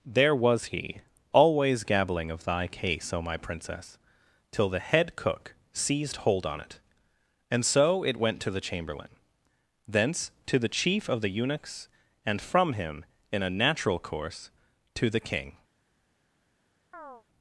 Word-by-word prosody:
There 135 +4 +5
was 120 -5 +3
he - - -7 0.3
always 140 -7 +6
gabbling 95 -6 0
of 80 +1 -9
thy 90 0 -1
case, - - -3
O 85 - -2
my 85 -1 -5
Princess, 80 0 -10 0.5
till 95 - +1
the 90 -1 -2
head - - +3
cook - - -4 0.2
seized 145 -1 -1
hold 95 - +1
on 75 -1 -5
it, - - -16 0.7
and 120 0 +1
so 155 - +5
it 130 - +1
went 115 0 0
to - - -2
the 95 -2 -5
chamberlain, 80 -7 -7 0.8
thence 110 +10 +1 0.2
to 135 - +4
the 115 -4 -1
chief 195 - +1
of 125 -4 -1
the 100 - 0
eunuchs, 125 +9 -4 0.4
and 105 -2 -1
from 180 -6 +3
him 80 -7 -7 0.3
in 100 -2 -2
a 95 - 0
natural 120 - +2
course, - - -9 0.5
to - - +1
the - - 0
King. - - -6
110 Hz, 150 wpm, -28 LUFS, 90-140 Hz, 0.8 s, always